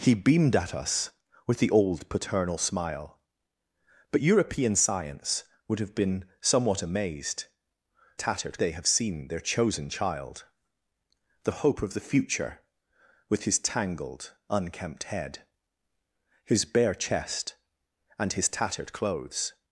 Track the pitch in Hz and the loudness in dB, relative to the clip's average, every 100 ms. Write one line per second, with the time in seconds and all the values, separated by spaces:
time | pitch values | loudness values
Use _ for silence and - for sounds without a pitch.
0 | - 110 110 165 151 101 - - 69 - | 6 6 6 6 6 4 0 -6 -2 -2
1 | - _ _ _ - 120 - 107 98 85 | -4 _ _ _ -2 2 6 6 6 0
2 | - 101 - 98 90 85 - 95 85 73 | -4 -4 0 0 0 -2 -2 -2 -4 -6
3 | 73 _ _ _ _ _ _ _ _ _ | -10 _ _ _ _ _ _ _ _ _
4 | _ - 151 208 160 - 120 98 - 95 | _ 2 4 4 4 0 2 4 2 0
5 | 76 69 - - - _ - 107 101 - | -6 -8 -6 -6 -6 _ -4 -2 -2 0
6 | 98 95 - _ - 131 120 92 85 95 | 0 0 -6 _ 2 2 2 0 -2 -2
7 | 98 73 69 - - _ _ _ _ _ | -4 -6 -8 -8 -12 _ _ _ _ _
8 | _ - - 98 - - 92 80 - - | _ -6 -4 -4 -6 -2 -2 0 -2 0
9 | 113 80 69 82 - - 117 90 71 - | 0 -4 -6 -6 -2 2 2 0 -6 -4
10 | 98 76 65 - - _ _ _ _ _ | -2 -2 -8 -14 -20 _ _ _ _ _
11 | _ _ _ _ - - 147 - 101 101 | _ _ _ _ -4 2 0 2 -4 -6
12 | - 143 - - 69 - _ _ _ _ | 2 2 2 -4 -6 -10 _ _ _ _
13 | _ _ _ 107 - - - 123 98 85 | _ _ _ 0 0 0 0 -2 -2 -4
14 | 67 67 - _ _ 104 87 - 87 71 | -8 -10 -16 _ _ -2 -2 -8 -10 -8
15 | - 98 69 - _ _ _ _ _ _ | -8 -6 -6 -12 _ _ _ _ _ _
16 | _ _ _ _ - 110 - 120 117 - | _ _ _ _ 0 2 4 2 2 0
17 | - 87 - - - - _ _ _ _ | -2 -2 -2 -8 -8 -14 _ _ _ _
18 | _ - 98 - - - 107 - - - | _ -4 -4 -2 -4 -2 -4 -4 -10 -4
19 | 104 82 64 - - _ _ | -2 -2 -6 -8 -8 _ _